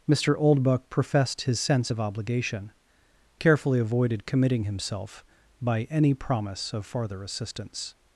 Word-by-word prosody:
Mister 145 0 +4
Oldbuck 130 -4 +4
professed 140 -2 +1
his 125 -5 0
sense 125 -4 +2
of 120 -3 -3
obligation, 110 0 -3 0.7
carefully 145 -5 +4
avoided 120 -2 0
committing 130 -4 +2
himself 100 -3 -6 0.4
by 120 -1 -1
any 150 -3 +4
promise 105 -9 -4
of 105 -4 -6
farther 105 -6 -6
assistance. 100 - -8
120 Hz, 125 wpm, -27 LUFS, 110-135 Hz, 0.7 s, Mister